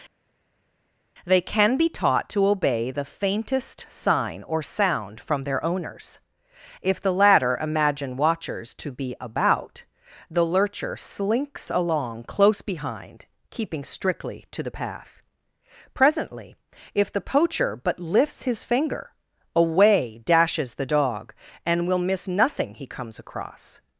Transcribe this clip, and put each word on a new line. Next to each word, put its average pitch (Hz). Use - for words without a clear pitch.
They 180
can 214
be 320
taught 143
to 196
obey 135
the 139
faintest 208
sign 117
or 156
sound 120
from 139
their 135
owners. 170
If 185
the 190
latter 180
imagine 151
watchers 139
to -
be 127
about, 135
the 170
lurcher 170
slinks -
along 143
close 202
behind, 135
keeping 160
strictly -
to -
the 127
path. -
Presently, 123
if 202
the 202
poacher 151
but -
lifts 185
his 240
finger, 262
away 165
dashes 165
the 139
dog, 131
and 170
will 185
miss 185
nothing 180
he 127
comes 117
across. -